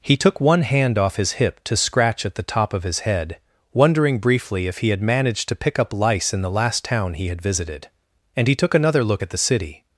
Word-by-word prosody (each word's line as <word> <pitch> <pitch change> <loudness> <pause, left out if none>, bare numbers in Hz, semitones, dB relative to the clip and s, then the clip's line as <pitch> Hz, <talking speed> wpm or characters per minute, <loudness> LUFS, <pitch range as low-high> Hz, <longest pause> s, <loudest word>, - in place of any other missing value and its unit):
He 140 - +3
took 190 +3 +2
one 165 +4 +5
hand 130 -4 +1
off 95 -1 0
his 100 -5 0
hip - - -2
to - - -3
scratch 115 -4 +2
at 100 - -5
the - - -6
top 110 -2 -2
of 100 -3 -3
his 90 -3 -2
head, 85 -6 -3 0.3
wondering 145 0 +4
briefly 110 -5 0
if 90 - -7
he 115 - 0
had 100 -2 -1
managed 120 0 0
to - - -2
pick 150 - -3
up 120 -5 -1
lice 105 -3 0
in 95 - -3
the 90 -1 -4
last 110 +3 0
town 105 -8 -2
he 90 +4 -6
had 90 -1 -7
visited, 85 -6 -4 0.5
and 125 -2 +1
he 140 - +4
took 175 +5 0
another 155 -4 +4
look 105 -3 -2
at 100 - -7
the - - -7
city. - - -1
110 Hz, 240 wpm, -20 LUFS, 95-135 Hz, 0.5 s, one